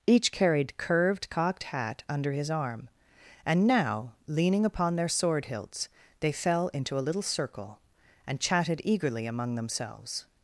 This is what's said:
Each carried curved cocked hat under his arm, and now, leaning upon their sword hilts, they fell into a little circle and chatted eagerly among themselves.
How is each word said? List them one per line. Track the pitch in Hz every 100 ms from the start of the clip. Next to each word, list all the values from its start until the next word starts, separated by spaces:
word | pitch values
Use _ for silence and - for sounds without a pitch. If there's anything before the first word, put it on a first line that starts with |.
| -
Each | 240 -
carried | - 185 147 139 -
curved | - 170 180 196 -
cocked | - 170 190
hat | - 139 113 120 -
under | 147 139
his | 139 147
arm, | 160 135 113 123 _ _ _ - -
and | - 170 214
now, | 254 131 107 120 - -
leaning | 151 175 196
upon | 214 - 170 170
their | 170
sword | - 175 156 -
hilts, | 113 101 - - _ - _
they | 156
fell | 143 180 170 180
into | 143 127 139
a |
little | 135 185
circle | 196 - 139 - 98 - _ _ _ _ -
and | 139
chatted | - 180 165 160
eagerly | - 214 151 113 113
among | 120 120 120
themselves. | 113 - 117 107 110 - - _